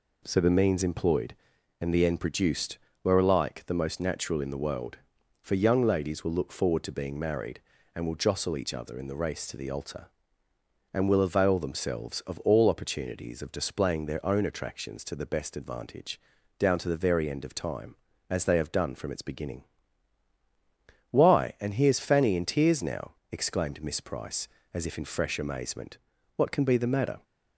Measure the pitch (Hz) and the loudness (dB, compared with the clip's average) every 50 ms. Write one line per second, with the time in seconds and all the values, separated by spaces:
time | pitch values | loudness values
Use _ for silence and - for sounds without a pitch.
0 | _ _ _ _ _ - - 95 85 87 90 92 98 98 95 87 92 90 82 - | _ _ _ _ _ 0 2 4 6 6 6 6 6 4 4 2 0 -2 -2 0
1 | - 87 78 65 57 - - _ _ _ _ _ _ _ _ _ 87 87 85 87 | 2 2 2 2 -2 -6 -12 _ _ _ _ _ _ _ _ _ -2 0 4 4
2 | 87 85 87 85 - 82 - - 95 85 73 - - - - _ _ _ _ _ | 4 4 2 0 -2 -4 -2 2 0 0 0 -2 -6 -10 -12 _ _ _ _ _
3 | _ 92 92 92 92 95 95 87 76 - - - - - 87 85 80 80 - - | _ 4 4 6 6 6 4 4 2 0 -4 -12 -6 -4 -2 0 0 -2 -2 -2
4 | 90 92 - - - - 85 76 71 69 69 69 69 76 71 62 60 57 - - | -2 -4 -2 -4 -4 -4 -2 -2 -2 -4 -4 -4 -2 -2 -2 -4 -6 -8 -12 -16
5 | _ _ _ _ _ _ _ _ _ - 101 95 98 110 120 131 123 110 95 80 | _ _ _ _ _ _ _ _ _ -2 0 4 4 4 4 4 4 2 2 0
6 | 73 73 76 - - 85 82 87 - - - - 95 90 82 78 - - 69 69 | -2 -4 -6 -4 -4 -2 -2 -2 -2 -2 -2 0 2 2 2 0 -2 -4 -6 -6
7 | 69 69 71 71 80 80 76 65 53 58 - - _ _ _ _ _ _ _ 85 | -6 -6 -6 -6 -4 -4 -4 -4 -6 -8 -12 -14 _ _ _ _ _ _ _ -6
8 | 85 82 82 80 - 107 98 - - 90 80 69 - - 67 62 58 57 58 64 | -4 -4 -4 0 0 0 0 0 -4 -4 -4 -4 -4 -6 -8 -8 -10 -10 -10 -10
9 | 67 67 69 73 82 80 73 - - - - - 67 65 67 71 67 - - - | -8 -8 -4 -4 -4 -4 -4 -6 -10 -12 -10 -10 -8 -6 -6 -6 -6 -8 -14 -16
10 | - _ _ _ _ _ _ _ _ _ _ _ _ _ _ _ _ _ - 95 | -16 _ _ _ _ _ _ _ _ _ _ _ _ _ _ _ _ _ -2 0
11 | 95 98 98 98 98 90 82 98 95 98 95 90 76 67 65 - - 73 62 57 | 4 4 6 4 4 4 4 4 4 4 4 2 0 -4 -6 -6 -4 -4 -4 -4
12 | 57 60 - - - - 90 - - - 104 113 113 104 85 - - - - - | -6 -8 -10 -10 -10 -10 -10 -2 4 6 6 8 8 6 4 2 -4 -6 -6 -6
13 | 67 62 55 - 58 58 58 64 73 65 - - - - - - 98 92 85 78 | -6 -6 -8 -10 -10 -12 -10 -10 -10 -10 -8 -8 -8 -6 0 0 2 2 2 0
14 | 78 76 76 - - 90 101 104 101 80 - - - 58 - - - 57 52 - | -2 -4 -4 -2 0 0 2 2 0 -2 -4 -6 -10 -8 -8 -10 -12 -12 -12 -12
15 | - - 78 69 71 - - 78 76 - - - 67 69 62 60 55 - - 50 | -10 -10 -8 -8 -4 -2 -4 -4 -4 -6 -10 -10 -8 -8 -8 -8 -8 -12 -14 -14
16 | - - - _ _ _ _ _ _ _ _ _ 101 95 90 87 - 90 85 80 | -12 -14 -14 _ _ _ _ _ _ _ _ _ 2 2 2 2 0 -4 -2 0
17 | 92 90 87 82 78 73 69 69 65 69 - - - 85 71 57 53 - - _ | 2 2 2 2 0 -2 -4 -6 -8 -10 -10 -8 -6 -6 -6 -8 -10 -14 -18 _
18 | _ _ _ _ _ _ 92 90 - - 90 85 78 76 - 95 87 71 62 - | _ _ _ _ _ _ -4 -2 2 2 2 2 2 0 0 0 0 0 -4 -8
19 | - 73 62 - - - 67 - 76 69 60 64 - _ _ _ _ _ _ _ | -8 -8 -8 -8 -8 -10 -8 -6 -8 -8 -8 -12 -14 _ _ _ _ _ _ _
20 | _ _ _ _ _ _ _ _ _ _ _ _ _ _ _ _ _ - _ _ | _ _ _ _ _ _ _ _ _ _ _ _ _ _ _ _ _ -20 _ _
21 | _ _ - 123 160 185 170 87 65 60 - _ 101 104 98 113 143 143 127 - | _ _ 6 8 8 8 8 6 4 -2 -6 _ -6 -4 0 4 4 4 4 2
22 | - - 143 143 139 110 92 87 87 - - 151 151 165 170 139 - 71 58 50 | 2 4 4 6 6 4 2 2 0 0 0 2 2 2 2 0 -2 -6 -6 -6
23 | 50 - _ _ _ _ - - - - - 98 82 73 71 73 76 73 - - | -10 -12 _ _ _ _ -8 -6 -6 -4 -2 -2 -2 -2 -4 -6 -8 -6 -6 -8
24 | _ - - 62 53 - - - - _ _ _ _ _ - 90 80 82 - - | _ -8 -10 -10 -8 -8 -8 -8 -10 _ _ _ _ _ -6 -6 -6 -4 -6 -6
25 | 73 - - - 82 78 - - 76 71 69 64 62 - - 60 - - - _ | -10 -6 -2 -2 -2 -2 -2 -4 -4 -4 -4 -6 -6 -8 -8 -10 -12 -14 -16 _
26 | _ _ _ _ _ _ _ - 151 - - - 139 127 127 117 120 120 131 135 | _ _ _ _ _ _ _ 0 0 0 2 0 2 2 2 2 2 0 0 0
27 | 123 - - - _ _ _ _ _ _ _ | -2 -2 -6 -12 _ _ _ _ _ _ _